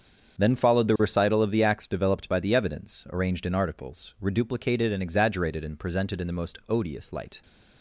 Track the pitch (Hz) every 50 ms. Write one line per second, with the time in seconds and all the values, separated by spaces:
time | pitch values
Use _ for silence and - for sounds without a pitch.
0 | _ _ _ _ _ _ _ - 101 113 127 123 - 120 120 120 113 107 110 -
1 | 110 98 - 104 101 104 107 110 110 101 101 110 110 107 107 - - - - 87
2 | 98 95 98 90 - - 92 92 87 98 113 127 107 85 73 - - - - -
3 | - - - 90 92 92 90 87 - 92 90 95 98 82 80 - 67 65 - -
4 | - - _ _ 101 98 95 110 120 117 131 113 - 127 120 117 117 113 101 95
5 | 95 85 85 101 107 113 98 95 87 80 76 78 76 78 78 - - 90 82 95
6 | 98 95 98 85 87 87 87 87 85 - - - _ - 110 117 104 80 69 57
7 | - - - 69 - - - - _ - _ _ _ _ _ _